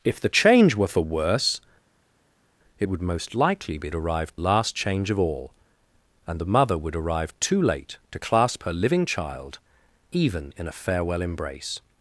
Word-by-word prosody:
If - - -1
the - - 0
change 220 -4 +8
were 100 -1 +2
for 85 - 0
worse, 80 0 +1 1.2
it 100 - -1
would 95 -2 -5
most 85 +4 -5
likely 145 - 0
be 75 0 -9
arrive 80 -1 -4
last 100 +7 +1
change 100 0 -2
of 110 - -1
all, 85 -5 -2 0.8
and 85 0 -7
the 85 - -5
mother 115 -2 +3
would 80 +1 -7
arrive 80 -1 -4
too 195 0 +2
late 70 - -1
to - - -10
clasp 115 +2 +2
her 90 - -4
living 175 - +1
child 70 - -6 0.5
even 85 - -1
in 85 - -8
a 80 - -11
farewell 90 -1 -2
embrace. 85 -2 -7
90 Hz, 165 wpm, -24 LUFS, 80-110 Hz, 1.2 s, change